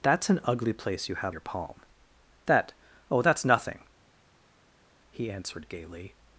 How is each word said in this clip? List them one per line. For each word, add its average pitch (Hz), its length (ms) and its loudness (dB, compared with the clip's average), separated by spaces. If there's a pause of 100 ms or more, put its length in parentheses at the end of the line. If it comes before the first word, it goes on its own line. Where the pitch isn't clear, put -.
That's 170 300 2
an 180 140 4
ugly 117 280 0
place - 340 -6
you 95 80 -6
have 92 200 -6
your 92 120 -10
palm." - 420 -10 (640)
"That? 139 260 4 (400)
Oh, 127 100 4
that's 156 220 4
nothing," - 420 2 (1300)
he 113 180 -6
answered, 92 380 -10
gaily. 87 480 -14 (220)